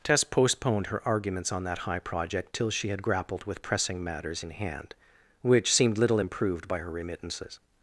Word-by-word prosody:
Tess 145 -2 +6
postponed 125 -7 +3
her 105 - -4
arguments 100 -6 -1
on 90 -2 -3
that 90 -1 -4
high - - -3
project - - -4
till 115 -2 0
she 110 0 -1
had 100 -1 -4
grappled - - -2
with - - -7
pressing 90 -1 -1
matters 80 -1 -6
in 85 - -10
hand, 80 - -8 0.5
which 125 -2 +6
seemed 115 -5 +6
little 115 -2 +5
improved 90 -3 -2
by 90 - -1
her 85 +1 -8
remittances. 85 +1 -8
95 Hz, 185 wpm, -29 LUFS, 85-115 Hz, 0.5 s, Tess